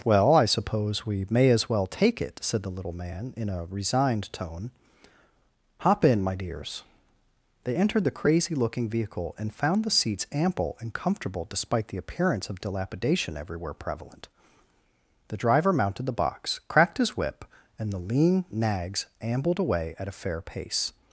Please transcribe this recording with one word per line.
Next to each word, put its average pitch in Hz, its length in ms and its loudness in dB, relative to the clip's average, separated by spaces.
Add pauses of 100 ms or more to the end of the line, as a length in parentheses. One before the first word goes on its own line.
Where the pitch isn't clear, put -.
"Well, 107 300 6
I 151 120 6
suppose 107 600 -2
we 98 240 -2
may 127 200 6
as 113 200 4
well 104 160 2
take 233 360 0
it," 69 200 -6
said 104 220 -4
the 95 80 -6
little 90 220 -8
man, 87 440 -8
in 110 120 -4
a 87 160 -4
resigned 104 680 0
tone. 87 380 -8 (1080)
"Hop 202 220 4
in, 117 200 6
my 95 100 0
dears." 85 480 -8 (840)
They 123 100 -2
entered 202 280 2
the - 160 0
crazy 165 360 2
looking 117 340 0
vehicle 104 480 -2
and 107 160 -4
found 185 300 2
the 220 80 -2
seats - 400 0
ample 147 480 0
and 113 120 -8
comfortable 95 540 -2
despite - 440 -2
the 104 80 -6
appearance 143 520 -2
of 92 120 -8
dilapidation 95 760 -2
everywhere 82 380 -8
prevalent. - 520 -10 (1000)
The 107 100 -6
driver 135 340 4
mounted 127 360 0
the 123 120 -4
box, - 380 -2 (100)
cracked - 300 4
his 240 180 0
whip, 78 300 -4 (320)
and 107 160 -4
the 95 60 -4
lean 156 500 2
nags 101 580 -2 (140)
ambled 135 380 0
away 85 400 0
at 98 100 -6
a - 120 -12
fair 85 200 -2
pace. - 520 -6 (200)